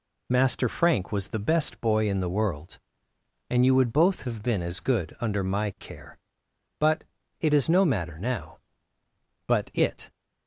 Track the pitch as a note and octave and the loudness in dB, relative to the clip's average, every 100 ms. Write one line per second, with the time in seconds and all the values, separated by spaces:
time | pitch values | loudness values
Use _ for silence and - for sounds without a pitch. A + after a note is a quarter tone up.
0 | _ _ _ B2 C3 - A#2 - E3+ A#2+ | _ _ _ 0 2 0 -4 0 2 2
1 | F#2+ G#2 - G#2+ G#2+ E3 - - A2+ G#2+ | 0 -4 -2 -4 0 0 0 -2 0 0
2 | G#2+ G2 F2+ F#2+ G#2+ D2+ E2 - _ _ | 0 0 0 0 0 -2 -10 -18 _ _
3 | _ _ _ _ _ B2 B2+ C3 B2 C#3+ | _ _ _ _ _ 2 4 4 2 2
4 | F3+ F#3 B2 A2+ G#2 G#2 F2 F2+ - A#2 | 2 2 -6 -4 -2 0 -2 -2 0 0
5 | D#2+ - A2+ G2+ F#2+ G2 G#2+ - - D2 | -2 -6 -2 0 0 0 -2 -6 -14 -12
6 | - - _ _ _ _ _ _ D3+ D#3 | -14 -20 _ _ _ _ _ _ 0 0
7 | - _ _ _ D#3 D3 C3+ F3+ F3+ G#2 | -8 _ _ _ 2 2 4 4 4 2
8 | D#2+ D2+ A2+ A2 D2+ - _ _ _ _ | -2 -4 -4 -4 -6 -18 _ _ _ _
9 | _ _ _ _ - A2+ - - D3 - | _ _ _ _ -2 0 0 -2 -2 -2
10 | - _ _ _ | -16 _ _ _